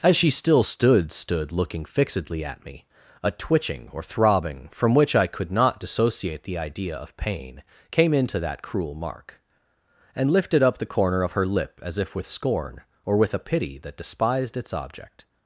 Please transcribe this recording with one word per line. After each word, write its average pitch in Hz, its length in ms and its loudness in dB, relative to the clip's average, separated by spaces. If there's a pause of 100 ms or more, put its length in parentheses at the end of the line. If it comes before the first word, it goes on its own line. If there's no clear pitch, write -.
As - 140 6
she 156 140 4
still 143 320 4
stood 113 480 4
stood 80 400 -4
looking 85 340 -2
fixedly 82 580 -2
at 71 220 -10
me, 69 200 -16 (380)
a 104 60 2
twitching 71 640 -2
or 71 100 -8
throbbing, 85 720 2
from 117 240 2
which 147 200 4
I 98 120 4
could 87 240 -6
not 117 280 2
dissociate 101 640 -2
the 90 140 -6
idea 82 380 -6
of 64 220 -12
pain, 67 440 -8 (300)
came 165 220 2
into 131 260 0
that 78 240 -6
cruel 78 320 -4
mark; 78 440 -10 (760)
and 135 160 2
lifted 175 320 4
up 127 160 4
the 113 100 -6
corner 92 320 2
of 90 120 -2
her 95 120 2
lip 95 380 -2
as 87 160 -4
if - 160 -4
with 92 120 -6
scorn, 78 540 -4 (240)
or 104 100 0
with 104 200 2
a - 100 -6
pity 82 320 -4
that 73 200 -12
despised 123 600 -2
its - 160 -8
object. - 520 -10 (200)